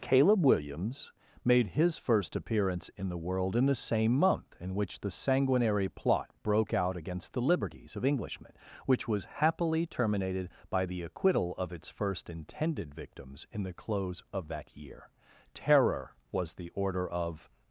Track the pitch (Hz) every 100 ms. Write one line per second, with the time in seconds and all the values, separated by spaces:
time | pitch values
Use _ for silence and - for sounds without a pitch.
0 | - 131 160 208 147 95 73 73 104 131
1 | - _ _ - 123 123 104 107 175 -
2 | - 110 95 95 - 110 98 90 - -
3 | 98 87 82 92 95 107 135 135 - 110
4 | 110 127 185 117 - - 92 92 104 -
5 | 101 - - 131 135 127 117 104 95 -
6 | 123 90 - _ 107 107 110 104 90 90
7 | 82 90 - 127 127 170 98 - - 107
8 | 127 139 82 - - - - - - 131
9 | - 104 - - 156 - 165 160 165 -
10 | 110 104 95 92 90 - - 92 92 90
11 | 85 - 190 135 87 87 90 85 - -
12 | 101 95 - 82 78 - 165 135 76 73
13 | 73 - 67 69 - 107 92 87 - 104
14 | 95 90 - 98 80 78 - 78 71 57
15 | - _ _ - _ - - 147 117 73
16 | 65 _ _ 95 87 - 87 - 98 92
17 | 90 87 85 80 - _ _